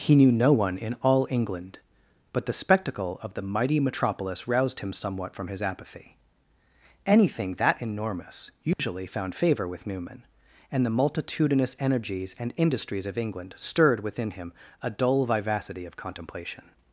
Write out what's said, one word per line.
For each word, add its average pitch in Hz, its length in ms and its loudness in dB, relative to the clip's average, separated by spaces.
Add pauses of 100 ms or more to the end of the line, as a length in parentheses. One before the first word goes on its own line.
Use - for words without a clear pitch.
He 147 140 6
knew 135 160 10
no 120 200 4
one 98 280 2
in 113 240 -6
all 131 260 4
England, 101 480 -4 (560)
but - 140 -2
the 120 100 -2
spectacle 104 640 0
of 101 140 -10
the 101 80 -6
mighty 117 360 0
metropolis 104 680 -2
roused 123 320 0
him 98 140 -6
somewhat 95 420 -6
from 98 120 -8
his 98 140 -8
apathy. - 560 -8 (880)
Anything 175 500 4
that 123 280 0
enormous 104 720 -6 (100)
usually 95 440 -2
found 95 280 -4
favor 131 320 2
with 90 200 -8
Newman, 98 360 -8 (480)
and 127 160 2
the 113 100 0
multitudinous 139 840 2
energies 107 580 -2
and 120 160 -6
industries 110 520 0
of 101 120 -4
England 95 400 -6
stirred 143 400 2
within 107 320 -4
him 87 220 -10 (300)
a 120 80 -2
dull 127 340 2
vivacity 104 600 -2
of 82 120 -14
contemplation. - 760 -12 (220)